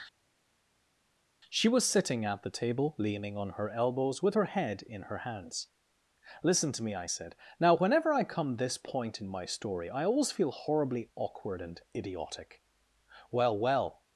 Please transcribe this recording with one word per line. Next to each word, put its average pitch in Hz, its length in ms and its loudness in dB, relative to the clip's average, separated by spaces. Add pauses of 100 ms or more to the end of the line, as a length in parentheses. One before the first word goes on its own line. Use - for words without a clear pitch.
(1500)
She - 180 4
was 240 160 6
sitting 127 400 2
at 101 180 -2
the 98 80 -4
table, 123 480 0
leaning 104 400 -2
on 98 140 -4
her 104 180 -4
elbows, 123 520 0
with 196 140 2
her 208 120 4
head 127 380 -2
in 104 200 -10
her 101 160 -8
hands. 107 500 -8 (760)
"Listen 160 300 2
to 117 100 -4
me," 107 120 -2
I 87 120 -6
said. 85 300 -8 (240)
Now, 170 160 8
whenever 294 380 4
I 262 100 2
come 143 340 -2
this 123 200 -2
point 117 440 -6
in 101 60 -8
my 95 180 -6
story, 87 440 -6
I 131 160 -4
always 254 260 2
feel 156 200 2
horribly 135 640 0
awkward 101 460 -4
and 85 200 -10 (140)
idiotic. 92 680 -8 (680)
Well, 120 260 4
well! 117 460 2 (120)